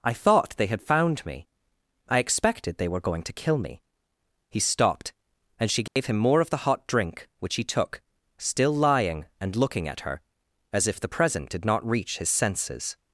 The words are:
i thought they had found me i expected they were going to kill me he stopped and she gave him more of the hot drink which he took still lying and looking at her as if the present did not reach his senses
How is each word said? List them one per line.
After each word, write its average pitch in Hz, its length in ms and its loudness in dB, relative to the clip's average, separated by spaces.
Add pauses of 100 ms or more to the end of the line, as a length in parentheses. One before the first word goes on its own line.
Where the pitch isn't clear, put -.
i 117 100 0
thought - 440 4
they 104 100 2
had 104 140 -2
found 160 440 2
me 71 220 -10 (600)
i 123 80 4
expected 127 600 0
they 90 100 -2
were 87 120 -2
going 85 240 -2
to - 180 -12
kill 156 160 2
me 85 240 -8 (680)
he 110 100 -4
stopped - 540 2 (460)
and 110 100 0
she - 140 0
gave 131 240 -4
him 110 100 0
more 131 240 4
of 160 80 0
the 151 160 -2
hot 135 220 0
drink 101 420 -2 (100)
which - 160 -4
he 117 80 -2
took - 380 -2 (360)
still 143 380 0
lying 123 500 2 (140)
and 95 160 -2
looking 113 320 0
at 69 140 -8
her 69 200 -6 (520)
as 104 140 2
if 104 140 -4
the - 80 -6
present 117 420 -2
did 87 160 -6
not 107 180 0
reach 113 360 -4
his 85 100 -2
senses - 680 -2 (180)